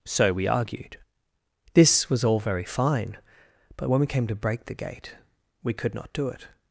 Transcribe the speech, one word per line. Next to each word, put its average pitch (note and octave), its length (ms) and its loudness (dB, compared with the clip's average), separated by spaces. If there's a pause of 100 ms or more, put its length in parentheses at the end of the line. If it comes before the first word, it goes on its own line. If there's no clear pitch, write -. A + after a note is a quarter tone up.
So G2+ 280 2
we F#2 140 -2
argued. - 500 -4 (760)
This - 360 6
was B2+ 140 0
all A2 160 4
very F#2+ 260 -4
fine, B2 520 -2 (600)
but C3 120 -4
when C3 140 2
we C#3+ 60 2
came B2 200 -2
to G#2+ 80 -4
break A2 300 -4
the G#2+ 100 -12
gate, - 400 -12 (480)
we A#2+ 100 -2
could G#2+ 220 -4
not - 180 -12
do C#3+ 160 -4
it. - 200 -12 (220)